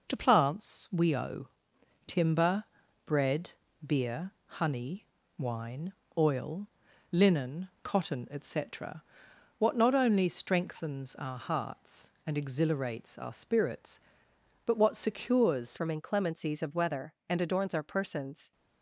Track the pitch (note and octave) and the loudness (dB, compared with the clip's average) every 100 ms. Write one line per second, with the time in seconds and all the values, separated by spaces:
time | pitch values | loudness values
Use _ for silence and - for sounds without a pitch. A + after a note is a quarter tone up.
0 | - B3 - G3+ C#3 F#3+ - - - E3+ | -4 0 6 8 6 0 -8 -8 -4 2
1 | E3+ C3 C3 - C3+ _ _ _ _ _ | 2 2 -2 -6 -10 _ _ _ _ _
2 | - - D#3+ D#3+ E3+ G3 - _ _ _ | -2 2 4 4 4 2 -6 _ _ _
3 | - D3 C3+ D3+ F3+ - _ _ D3 C#3+ | 0 2 2 0 -4 -14 _ _ -2 0
4 | B2 A#2+ F#3 _ _ - D#3 B2+ B2 G3 | 0 -4 -8 _ _ -2 -2 0 -6 -8
5 | _ _ _ - B2+ A#2 A2+ B2+ F3 - | _ _ _ -6 -4 -4 -6 -8 -10 -12
6 | _ - D#3 C3 - E3+ G#3 _ _ _ | _ 2 2 2 -4 -8 -10 _ _ _
7 | _ E3+ G3+ D#3+ B2+ D3+ F#3+ _ - G3 | _ 4 6 6 -2 -8 -12 _ -2 -2
8 | - C3 B2 C#3+ - D#3 - - - D#3 | 0 -6 -6 -10 -4 -4 -4 -10 -10 -12
9 | _ - - - _ _ A3 B3 A#3 C4+ | _ -20 -20 -20 _ _ 0 4 4 4
10 | B3 G3+ F#3 - - F3+ F3 - D#3 C3+ | 4 4 2 -2 0 0 0 -8 -8 -6
11 | C3 - C3+ B2+ - D3 A2 - - - | -8 -8 -8 -8 -4 -4 -4 -12 -16 -16
12 | - _ - D3 C#3+ C3 D#3+ D3 B2+ A2+ | -16 _ -6 -4 -4 0 0 0 -2 -6
13 | - - B2 - - A3+ D3+ - - - | -12 -12 -10 -10 0 0 0 -4 -12 -16
14 | _ _ _ _ _ _ - A3+ G#3 - | _ _ _ _ _ _ -2 4 4 4
15 | A3+ - - B3 G#3+ C3+ A#2 - D#3+ D#3 | -2 -4 0 4 4 2 -4 -4 -4 -4
16 | - G3+ F3+ D#3+ D#3 D3+ D#3 E3+ E3+ C#3+ | -2 0 0 -2 -4 -4 -4 -2 -2 -2
17 | D3 _ - F3 E3+ F#3 G3 D#3+ D3+ F#3+ | -8 _ -4 -2 0 0 0 -2 -2 -4
18 | G3 D#3 C3+ C#3+ - _ _ _ | -2 -6 -8 -12 -18 _ _ _